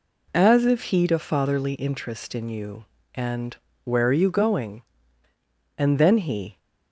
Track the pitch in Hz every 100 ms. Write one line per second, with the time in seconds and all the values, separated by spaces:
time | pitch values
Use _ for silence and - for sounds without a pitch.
0 | _ _ _ 165 196 240 240 240 - 180
1 | 175 165 - 147 139 139 139 139 139 135
2 | - 113 - 120 117 110 104 104 - _
3 | _ - 123 120 120 - _ _ - 120
4 | 120 143 190 185 220 180 110 107 _ _
5 | _ _ _ _ _ _ _ - 143 139
6 | 160 226 160 107 101 _ _ _ _